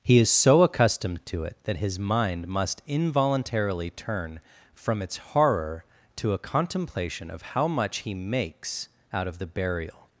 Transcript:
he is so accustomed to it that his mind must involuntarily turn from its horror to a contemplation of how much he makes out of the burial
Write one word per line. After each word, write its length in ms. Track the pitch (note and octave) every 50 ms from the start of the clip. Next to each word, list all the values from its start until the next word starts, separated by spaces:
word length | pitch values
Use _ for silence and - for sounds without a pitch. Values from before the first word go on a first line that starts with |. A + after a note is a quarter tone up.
| _
he 140 | - B2
is 140 | A#2+ A2+ -
so 320 | - - - C3+ C#3 E3 F3+
accustomed 600 | D#3+ - - B2 G#2+ - - - F#2 F2 E2+ _
to 160 | - - E2+ D#2+
it 140 | D#2+ - _ _
that 120 | - G#2
his 220 | D2+ G2+ G2 F#2 F#2
mind 480 | G2+ G2 G#2+ A#2 A2+ G2 F2 E2+ E2
must 340 | F2 F#2+ G2 F#2+ F2 - - _
involuntarily 1000 | - C#3+ D3+ E3+ E3 C#3 C#3+ C3+ C#3 C#3 C3 B2 - A#2+ A2 G#2 G2+ F#2+ F2 E2+ E2+
turn 480 | _ - - - A2 F#2+ E2+ D#2+ D#2+ D#2 _ _ - - _ _ _
from 280 | - - - A2+ G#2
its 160 | F#2+ - -
horror 680 | - - - - C#3+ D3+ D3 A2+ E2+ D#2 D#2 D#2+ E2 - _ _ _ _ _ _
to 160 | - - A2 G2
a 60 | F#2+
contemplation 920 | - - - C#3 E3+ F3 - F#3 F3+ - - G2+ F2+ E2+ - - F2+ E2
of 120 | F2 E2+
how 260 | - - - B2+ D3
much 320 | E3 E3 C3 G#2+ G2+ - -
he 140 | - A#2 G2
makes 760 | F#2+ F#2 G2 A#2+ C3 G#2 E2 - _ - - - - - _ _ _ _ _ -
out 140 | G2 F#2
of 100 | F#2 E2+
the 80 | F2 F#2+
burial 640 | E2+ - G2 F#2 F2+ F2+ E2+ D#2+ D#2 - - - _ _ _